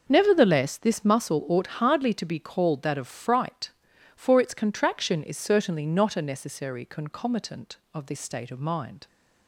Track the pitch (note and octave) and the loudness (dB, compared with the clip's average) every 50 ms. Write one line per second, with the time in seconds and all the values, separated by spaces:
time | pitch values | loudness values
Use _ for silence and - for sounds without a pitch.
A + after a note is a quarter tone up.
0 | _ - C4 E4 G4+ G#4 F#4+ E4 B3 F#3+ E3 C3+ B2+ - - - - A3+ A3 - | _ 4 4 6 6 6 6 6 6 6 6 4 2 0 -6 -2 0 0 0 2
1 | - G#3 G#3+ A#3 - - E3+ D3 - - F3 F#3 F3+ - - - A#3 B3+ D4+ D#4+ | 2 4 4 4 2 0 -2 -2 0 0 0 0 0 -2 -4 0 2 2 2 2
2 | C4+ A#3+ G3 - F#3 D#3 E3+ D3+ _ - - F#3+ F3+ E3+ D3+ C3 - D#3 D3 C#3+ | 2 -2 -2 -2 -4 -6 -6 -8 _ -8 -2 0 2 2 0 0 -2 -4 -2 -4
3 | B2 - - - - - A#3+ B3+ - - - _ - - _ _ _ _ _ _ | -6 -10 -14 -6 0 0 0 0 0 -4 -10 _ -14 -14 _ _ _ _ _ _
4 | - - _ _ - - B3+ B3+ B3 - - - A3 G#3 G3+ - - A3+ - - | -20 -20 _ _ 4 4 6 6 4 2 -4 -4 -4 -4 -2 0 -2 -2 -2 -2
5 | - - F#3+ D#3 - - - - - - G#3 G#3 G3+ - E3+ D3+ D3 D#3 D#3+ F#3+ | -4 -2 -2 -2 -4 -8 -10 -10 0 2 2 2 2 0 -4 -4 -2 -2 2 2
6 | G#3+ G#3 - F#3+ D3+ C#3+ C3+ - - D3 - - C#3+ C3+ B2+ A#2+ B2 _ - - | 2 2 0 -6 -6 -6 -8 -8 -10 -12 -10 -8 -8 -8 -8 -10 -12 _ -10 -10
7 | D3+ D3 - - - A#3+ A#3+ G#3 - - - - A#2 _ - _ _ _ _ D#3+ | -10 -10 -10 -6 -4 -4 -4 -4 -4 -8 -14 -14 -14 _ -20 _ _ _ _ -12
8 | C#3 - D3 - - - - B2 A#2 A#2+ B2+ B2 C#3+ D#3+ E3+ D#3+ B2 A2+ - - | -10 -8 -10 -10 -8 -8 -8 -8 -8 -10 -10 -8 -6 -6 -4 -6 -6 -10 -14 -18
9 | - _ _ _ _ _ _ _ _ | -20 _ _ _ _ _ _ _ _